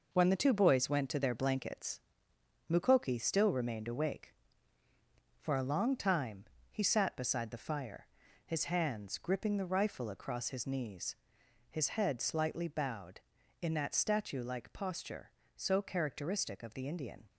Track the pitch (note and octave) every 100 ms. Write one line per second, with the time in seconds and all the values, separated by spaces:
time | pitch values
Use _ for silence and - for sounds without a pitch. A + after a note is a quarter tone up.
0 | _ F3+ F3+ F#3+ C#4+ G3+ F#3 C3 - C#3+
1 | C#3 C#3+ C3 A#2+ C3+ C3 - - - -
2 | _ _ _ _ _ _ - E3+ - C4
3 | - A#2+ - F#3+ G#3+ C3 A#2+ A2 A2 A#2+
4 | D3+ - - _ _ _ _ _ _ _
5 | _ _ _ _ - C3+ C3 D3+ A#3 C4
6 | G3+ E3+ B2 G2 - - - - G3+ A3
7 | F#3+ - B2+ C3 A#2 A#2+ - D3+ B2 -
8 | - _ - - _ E3 - F3 D#3 A2
9 | G2+ - - F#3+ G#3 G3+ F3+ F#3 G#3 -
10 | A2+ G2+ - B2 - B2+ - C3+ A#2 F#2
11 | - - _ _ _ _ _ D#3+ - -
12 | F#3+ C3 - D#3+ D#3 - E3+ D#3 C#3 A2
13 | F2+ F#2 _ _ _ _ E3 D#3+ C#3+ -
14 | - G#3+ - C3+ A#2+ B2+ - - F#3+ -
15 | - E2+ - _ _ - - F#3+ - F#3
16 | D3+ - D3 G3 - G2+ A2+ - C3 E3+
17 | A#2+ G#1+ G1+